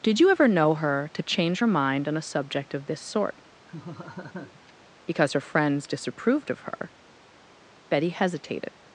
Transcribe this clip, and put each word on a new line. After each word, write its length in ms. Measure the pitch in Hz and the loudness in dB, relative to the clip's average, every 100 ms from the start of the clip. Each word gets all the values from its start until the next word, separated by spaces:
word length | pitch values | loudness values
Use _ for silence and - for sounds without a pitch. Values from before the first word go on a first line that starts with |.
Did 160 | 226 220 | 2 6
you 120 | 359 | 6
ever 160 | 370 269 | 6 6
know 260 | 175 156 | 6 4
her 380 | 156 151 139 147 | 2 0 0 -2
to 80 | - | -8
change 380 | - - 170 180 | -4 0 0 2
her 100 | 233 | 2
mind 400 | 170 135 135 143 | 2 2 0 -2
on 100 | 156 | -4
a 40 | |
subject 520 | - 151 143 143 139 | -4 -6 -4 -6 -4
of 140 | 143 139 | -8 -6
this 140 | 156 | -8
sort, 400 | - 214 196 - - - - 160 175 156 - - 151 185 135 - - - - - - | -4 -4 -4 -6 -20 -20 -18 -14 -14 -14 -14 -14 -14 -14 -16 -20 -20 -20 -20 -14 -6
because 260 | 170 147 | 0 2
her 80 | 143 | 2
friends 480 | - 165 151 143 - | 0 2 2 0 -2
disapproved 640 | 143 - - - 285 - | -6 -6 -2 0 0 -2
of 180 | - - | -8 -8
her?" 240 | - - - - - - - - - - - - | -10 -10 -12 -20 -20 -20 -20 -20 -20 -20 -20 -2
Betty 220 | 147 170 | 0 0
hesitated. 600 | 170 190 165 - 80 - - - | 0 -2 -2 -8 -8 -8 -14 -20